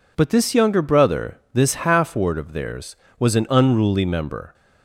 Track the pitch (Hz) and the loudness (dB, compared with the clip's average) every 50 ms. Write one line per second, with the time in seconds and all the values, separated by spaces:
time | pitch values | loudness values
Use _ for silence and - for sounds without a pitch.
0 | _ _ _ - 156 - - 233 226 - - 240 220 220 202 190 156 143 147 147 | _ _ _ -2 -2 2 2 0 0 2 0 0 0 2 0 -2 0 2 4 4
1 | 143 101 80 65 57 57 - _ _ _ - 120 135 135 - - - 170 170 170 | 4 4 2 -4 -6 -8 -12 _ _ _ 0 0 0 0 -2 -4 -2 0 2 2
2 | 160 - - 117 95 87 80 78 73 80 78 78 67 58 60 64 67 - - _ | 0 -2 -2 -2 -2 -2 -2 -4 -8 -8 -8 -8 -8 -8 -10 -12 -14 -16 -20 _
3 | _ _ _ _ 123 120 107 113 110 - 135 127 131 131 123 110 107 104 98 98 | _ _ _ _ -2 0 0 0 0 2 2 2 4 4 2 2 2 0 0 0
4 | 95 90 87 85 78 71 64 52 - - _ _ _ _ _ _ | 0 -2 -2 -4 -4 -6 -10 -12 -14 -16 _ _ _ _ _ _